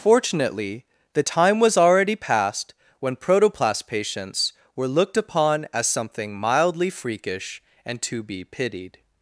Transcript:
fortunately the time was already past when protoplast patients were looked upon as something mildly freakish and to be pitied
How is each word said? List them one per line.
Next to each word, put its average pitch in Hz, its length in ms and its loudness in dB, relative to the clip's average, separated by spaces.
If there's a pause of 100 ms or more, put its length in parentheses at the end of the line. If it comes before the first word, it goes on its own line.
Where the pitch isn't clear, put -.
fortunately 127 800 0 (300)
the 151 80 0
time 185 400 4
was 226 160 4
already 190 400 4
past 107 580 -2 (260)
when 131 160 -4
protoplast 185 720 2
patients 104 640 -4 (240)
were 131 100 -2
looked 156 300 0
upon 151 560 0
as 120 160 -2
something 110 480 -6
mildly 160 520 0
freakish 104 720 -8 (240)
and 120 180 -8
to 117 200 -6
be 101 220 -10
pitied 98 540 -8 (240)